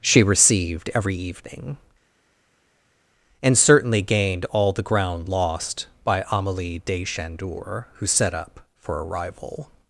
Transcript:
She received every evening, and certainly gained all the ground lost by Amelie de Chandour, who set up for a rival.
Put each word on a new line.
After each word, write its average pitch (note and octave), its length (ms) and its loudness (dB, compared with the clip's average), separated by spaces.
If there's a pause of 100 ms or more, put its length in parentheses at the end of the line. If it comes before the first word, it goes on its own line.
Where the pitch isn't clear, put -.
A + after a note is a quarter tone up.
She - 200 8
received F#2 720 2
every G2+ 200 0
evening, F2+ 640 -10 (1700)
and C3 160 4
certainly A#2+ 420 6
gained G2 500 0
all G2+ 200 2
the F#2+ 140 -4
ground F2+ 440 -2
lost F2+ 600 -4 (160)
by F#2+ 260 0
Amelie F#2 540 -4
de F#2 200 -4
Chandour, F2+ 920 -10
who - 100 -8
set F#2+ 300 0
up - 260 -10 (220)
for D#2 160 -6
a D#2+ 60 -8
rival. - 640 -10 (200)